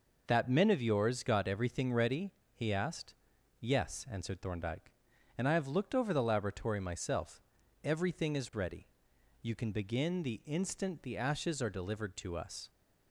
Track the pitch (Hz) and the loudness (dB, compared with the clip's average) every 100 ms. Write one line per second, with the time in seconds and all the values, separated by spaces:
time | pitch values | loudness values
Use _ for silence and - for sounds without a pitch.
0 | _ _ - 117 113 131 214 170 117 104 | _ _ 2 2 6 6 6 6 4 4
1 | 107 127 - 104 95 98 120 - 127 120 | 4 2 2 2 2 0 0 0 2 4
2 | 117 139 196 _ _ _ 113 98 123 - | 4 2 -4 _ _ _ 0 0 0 -4
3 | - - _ _ _ _ 117 131 - - | -14 -18 _ _ _ _ 0 0 0 -6
4 | - 98 90 95 95 87 82 82 - _ | -6 -6 -6 -6 -4 -4 -4 -6 -12 _
5 | _ _ _ - 127 165 135 156 208 262 | _ _ _ -2 0 2 2 -2 0 -2
6 | 226 147 117 107 101 - 117 104 92 85 | 2 2 4 2 0 -4 -2 -2 -2 -4
7 | - 117 78 - _ _ _ _ 143 156 | -2 -2 -4 -16 _ _ _ _ -2 0
8 | 180 - 156 143 120 110 87 80 - _ | 0 0 -2 -2 -2 -2 -4 -4 -16 _
9 | _ _ _ _ 117 110 113 104 98 120 | _ _ _ _ -6 -2 -2 -2 -2 0
10 | 160 180 143 110 - 156 190 - 190 156 | 0 0 -2 -6 -4 -2 -2 -2 -6 -4
11 | 131 98 127 151 170 147 117 95 90 107 | -6 -2 -2 -2 -2 -2 -2 -2 -4 -4
12 | 104 - 92 85 - - - _ _ _ | -4 -6 -6 -4 -6 -10 -16 _ _ _
13 | _ | _